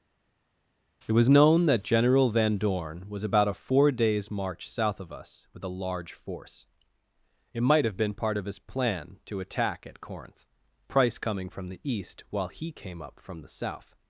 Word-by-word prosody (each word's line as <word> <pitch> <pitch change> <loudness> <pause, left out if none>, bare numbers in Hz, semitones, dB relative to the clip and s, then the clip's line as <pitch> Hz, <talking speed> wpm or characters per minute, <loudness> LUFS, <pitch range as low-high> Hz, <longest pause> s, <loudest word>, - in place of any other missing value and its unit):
It 110 - +1
was 120 +2 +5
known 155 +5 +8
that 120 -9 +3
General 125 +4 +4
Van 110 -2 +2
Dorn 90 -3 -3
was 105 0 -7
about 105 0 +3
a 100 - -2
four 135 - +3
days' 110 -5 0
march 95 -4 -6
south 110 -4 -2
of 90 - -12
us, - - -15
with - - -12
a 90 0 -6
large 90 -3 -5
force. - - -12 0.9
It 115 - -2
might 150 0 +5
have 105 -4 -4
been 105 -1 0
part 110 0 -2
of 100 - -3
his 100 0 -7
plan 100 -8 -4
to 100 -2 -6
attack 95 - -3
at - - -16
Corinth, - - -14 0.4
Price 125 -4 +3
coming 100 -5 -4
from 95 -1 -10
the 95 - -11
east 115 -9 -5
while - - -3
he 165 +1 -8
came 90 - -12
up 80 - -13
from 80 -4 -13
the - - -19
south. - - -8
105 Hz, 185 wpm, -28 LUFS, 95-120 Hz, 0.9 s, known